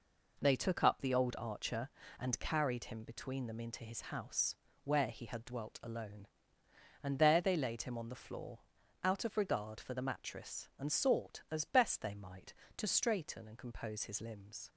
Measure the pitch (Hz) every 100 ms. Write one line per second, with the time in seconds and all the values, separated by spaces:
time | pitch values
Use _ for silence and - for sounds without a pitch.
0 | _ _ _ - 143 135 - 175 139 -
1 | 131 127 123 - 120 104 - 117 131 -
2 | - - 127 - - 156 143 123 - 113
3 | 113 - - 135 120 110 117 - 110 113
4 | - 139 107 - - - _ _ 139 147
5 | 123 - 120 117 - 120 110 - 113 113
6 | 110 104 98 _ _ _ _ - - -
7 | 143 135 151 165 180 180 127 117 - 120
8 | 117 - - 104 104 113 - _ _ _
9 | 185 196 220 - 196 117 107 110 - 123
10 | 131 110 - 92 - - - - 147 -
11 | 269 180 95 - - 156 - 254 233 -
12 | 107 101 95 92 - - - - 208 -
13 | 240 208 - - 107 110 123 - 113 107
14 | - 101 113 104 101 - -